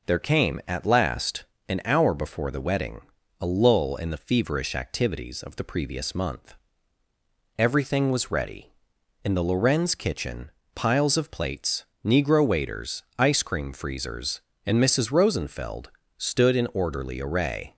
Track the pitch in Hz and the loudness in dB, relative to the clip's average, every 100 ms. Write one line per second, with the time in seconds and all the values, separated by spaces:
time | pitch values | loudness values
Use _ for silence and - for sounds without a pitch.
0 | - 87 - 156 95 67 - 87 101 120 | 0 0 2 2 2 -2 -6 -4 4 4
1 | 82 58 - - - _ - 95 104 147 | 4 -2 -6 -8 -16 _ -6 -6 0 2
2 | 143 73 73 - 71 67 71 98 57 55 | 2 0 -6 -4 -6 -4 -2 -2 -4 -10
3 | - _ _ _ 87 95 120 104 69 64 | -18 _ _ _ -2 4 6 4 2 -4
4 | 82 78 - 123 90 73 67 69 65 - | -6 -6 0 0 0 -4 -4 -6 -8 -2
5 | 120 85 60 64 - - - 92 67 64 | -2 -2 -8 -12 -12 -10 -6 -4 -4 -6
6 | - 87 90 62 - - _ _ _ _ | -6 -4 -4 -6 -14 -20 _ _ _ _
7 | _ _ _ _ _ - 117 143 135 139 | _ _ _ _ _ 0 2 2 0 0
8 | 139 127 - 73 53 50 - _ _ _ | 2 0 0 -2 -2 -10 -18 _ _ _
9 | _ _ 98 92 87 92 120 156 175 - | _ _ 0 2 2 2 2 2 0 -2
10 | - 78 64 60 62 _ _ - 117 135 | -4 -4 -8 -8 -12 _ _ -4 0 2
11 | 147 160 147 - 71 69 - - - _ | 2 0 -4 -6 -6 -4 -6 -6 -10 _
12 | 104 131 139 156 139 82 65 53 58 - | 4 4 6 4 4 2 0 -6 -8 -12
13 | _ - 135 143 - 85 69 - 69 67 | _ 0 2 2 -2 -4 -6 -6 -6 -6
14 | 64 58 62 - _ _ - 113 127 - | -6 -6 -8 -10 _ _ 0 2 4 2
15 | 110 151 208 147 76 - 58 55 - _ | 2 2 2 2 -6 -6 -8 -8 -12 _
16 | _ _ - - 123 127 120 98 87 69 | _ _ -4 4 4 4 0 0 -2 -2
17 | 65 64 69 87 76 53 50 | -6 -6 -2 0 -2 -4 -8